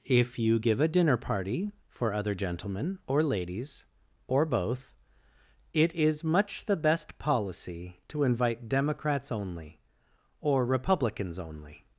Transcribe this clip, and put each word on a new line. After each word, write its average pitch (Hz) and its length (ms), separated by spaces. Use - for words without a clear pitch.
If 123 360
you 113 200
give 110 220
a 160 80
dinner 160 300
party 117 540
for 110 260
other 104 200
gentlemen 98 720
or 139 160
ladies, 104 640
or 139 180
both, 120 480
it 165 200
is 156 300
much 165 420
the 202 100
best 156 420
policy 92 920
to 147 160
invite 120 440
Democrats 143 640
only 87 480
or 139 240
Republicans 123 760
only. 78 480